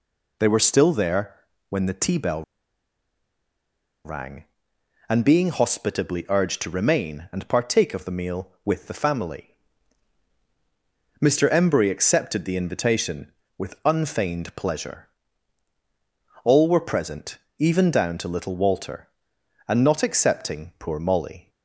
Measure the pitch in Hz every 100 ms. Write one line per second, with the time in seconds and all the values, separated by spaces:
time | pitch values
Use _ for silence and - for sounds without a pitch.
0 | _ _ _ _ 107 110 - 139 165 127
1 | 87 92 104 _ _ _ _ 98 95 92
2 | - 175 87 80 78 _ _ _ _ _
3 | _ _ _ _ _ _ _ _ _ _
4 | 78 76 67 69 - _ _ _ _ _
5 | _ 113 113 170 180 - 120 - 98 98
6 | 92 87 85 98 92 - 85 87 113 160
7 | 80 76 87 95 - 123 120 226 196 95
8 | - 90 90 90 92 _ - 95 - 104
9 | 147 139 87 73 _ _ _ _ _ _
10 | _ _ _ _ _ _ _ _ _ _
11 | _ _ 147 - 143 151 180 143 101 92
12 | - 170 - 104 87 92 87 87 120 113
13 | - 76 - _ _ - 98 - 151 160
14 | 151 - 92 85 82 - 95 78 62 50
15 | _ _ _ _ _ _ _ _ _ _
16 | _ _ _ - 117 139 160 170 - 98
17 | 82 73 - - _ _ 160 165 185 131
18 | 87 85 90 87 98 90 98 92 - -
19 | _ _ _ _ _ _ - 113 135 151
20 | 240 - 120 - - 76 85 _ - 78
21 | 85 92 71 85 _ _